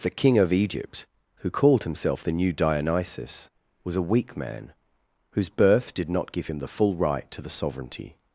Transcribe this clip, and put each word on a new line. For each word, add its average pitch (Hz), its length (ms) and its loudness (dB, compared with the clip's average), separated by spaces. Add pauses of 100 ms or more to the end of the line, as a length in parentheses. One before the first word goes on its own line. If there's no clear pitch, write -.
"The 98 80 -2
King 127 300 4
of 90 120 4
Egypt, - 540 -2 (320)
who 90 140 -4
called 143 320 4
himself 76 420 -4
'the 82 80 -2
new 87 220 0
Dionysus,' 78 960 -2 (320)
was 87 140 -4
a 90 60 0
weak 117 340 -2
man, 55 360 -10 (580)
whose 95 180 -2
birth 107 440 4
did 82 160 -4
not 87 220 -2
give 87 160 -4
him 78 140 -6
the 69 100 -8
full 104 280 2
right 73 340 -2
to - 100 -10
the 71 80 -12
sovereignty. 62 680 -6 (180)